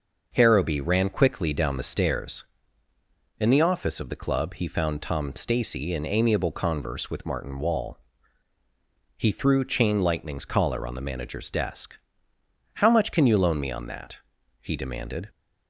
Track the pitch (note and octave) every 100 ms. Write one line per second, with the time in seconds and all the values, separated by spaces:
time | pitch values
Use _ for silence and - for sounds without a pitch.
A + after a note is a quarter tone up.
0 | _ _ _ - A#2 G#2+ E2 D2 C#2 F#2
1 | F#2+ - C3+ - E2 D2 D2+ C2+ - -
2 | F2 B1 G#1 - - _ _ _ _ _
3 | _ _ _ _ A2 C#3 E3+ F3+ E2 -
4 | C2 C#2 - C2 D#2+ - E2 - D#2+ D2+
5 | - D#2+ C#2+ - - A#2+ A#2 C2+ D#2 F2
6 | C#2+ G#2+ A#2 G#2 E2+ - F2 D#2+ A#1 B1+
7 | - C#2+ - C#2 C2 C#2 D#2+ D2+ A1 -
8 | _ _ _ _ _ _ _ _ _ _
9 | _ _ A2+ - C3+ C3+ C3 - A2 G#2
10 | F2 E2 D2 C#2 - - D#2+ B1 A#1 B1
11 | C2+ B1+ A#1+ A#1+ - E2+ C2 - - -
12 | _ _ _ _ _ _ _ - A3 A#3
13 | - - C3 G#2 F2+ D2+ C#2 A#1 A#1 G1+
14 | - - _ _ _ _ - C#2+ C2 A#1
15 | A1+ C#2 G2+ _ _ _